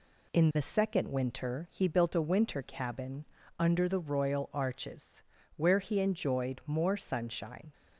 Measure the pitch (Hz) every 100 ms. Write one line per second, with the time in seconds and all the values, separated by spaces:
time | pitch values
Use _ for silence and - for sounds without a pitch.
0 | _ _ _ 175 160 151 - - 214 185
1 | 143 135 127 - 123 127 170 - 185 175
2 | 175 170 156 190 220 - - - 123 123
3 | 131 135 - _ - - 170 170 180 190
4 | 156 143 139 143 139 143 131 - - -
5 | - - _ _ _ - 165 196 - 202
6 | 196 175 143 127 127 131 - 156 175 202
7 | - 123 117 - 107 123 160 _ _